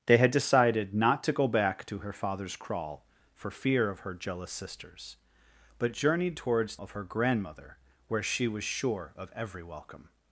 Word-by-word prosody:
They 120 - +10
had 125 +1 +6
decided 120 -7 +4
not 115 +7 +4
to 155 - +2
go 140 -1 +3
back 105 -5 +1
to 100 - -8
her 100 0 -8
father's 100 -2 -5
kraal, 75 -2 -7 0.3
for - - -8
fear 130 -5 +2
of 95 -2 -9
her 95 - -7
jealous 90 0 -8
sisters, - - -11 0.6
but 120 0 0
journeyed 165 +5 +1
towards 115 -5 0
of 100 - -14
her 105 -1 -8
grandmother, 110 - -2 0.3
where 110 -1 -1
she 125 - +1
was 105 -2 -4
sure - - -2
of - - -12
every 95 -6 -8
welcome. 75 -3 -15
110 Hz, 175 wpm, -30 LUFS, 95-125 Hz, 0.6 s, They